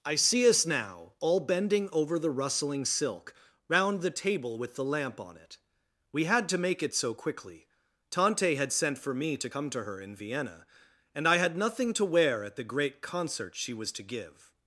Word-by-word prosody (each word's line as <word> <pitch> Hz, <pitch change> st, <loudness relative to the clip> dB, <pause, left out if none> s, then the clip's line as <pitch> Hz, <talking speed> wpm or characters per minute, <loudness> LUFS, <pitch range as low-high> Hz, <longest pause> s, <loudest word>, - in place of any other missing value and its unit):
I 145 Hz, +1 st, -1 dB
see 235 Hz, +12 st, +7 dB
us 220 Hz, -, +7 dB
now, 95 Hz, -, -4 dB
all 175 Hz, +4 st, +3 dB
bending 200 Hz, +2 st, +1 dB
over 160 Hz, +2 st, 0 dB
the 165 Hz, -1 st, -1 dB
rustling 140 Hz, 0 st, -1 dB
silk, -, -, -1 dB, 0.3 s
round 195 Hz, 0 st, +3 dB
the 185 Hz, -, 0 dB
table 175 Hz, -, -3 dB
with 120 Hz, 0 st, -8 dB
the 135 Hz, -, -4 dB
lamp 140 Hz, -2 st, -3 dB
on 90 Hz, -1 st, -14 dB
it. -, -, -20 dB, 0.5 s
We 150 Hz, +3 st, 0 dB
had 230 Hz, +3 st, +3 dB
to 185 Hz, -, +2 dB
make 180 Hz, -1 st, -1 dB
it 150 Hz, -, -3 dB
so 115 Hz, -, +1 dB
quickly. 80 Hz, -6 st, -9 dB, 0.4 s
Tante 190 Hz, -2 st, +3 dB
had 140 Hz, -1 st, -1 dB
sent 145 Hz, -4 st, +2 dB
for 135 Hz, +1 st, -5 dB
me 140 Hz, +3 st, -2 dB
to 125 Hz, -, -5 dB
come 140 Hz, +2 st, -6 dB
to 125 Hz, -5 st, -5 dB
her 100 Hz, -2 st, -9 dB
in 100 Hz, +1 st, -13 dB
Vienna 105 Hz, -, -7 dB, 0.5 s
and 150 Hz, +3 st, +1 dB
I 170 Hz, +1 st, +8 dB
had 175 Hz, -1 st, +1 dB
nothing 230 Hz, +2 st, 0 dB
to 210 Hz, -2 st, +2 dB
wear 165 Hz, -, +3 dB
at 105 Hz, 0 st, -12 dB
the 130 Hz, -, -6 dB
great 140 Hz, +3 st, -3 dB
concert 175 Hz, -4 st, -5 dB
she 125 Hz, -, -4 dB
was 110 Hz, -2 st, -5 dB
to 110 Hz, -, -9 dB
give. 95 Hz, -, -12 dB
145 Hz, 205 wpm, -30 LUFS, 125-180 Hz, 0.5 s, I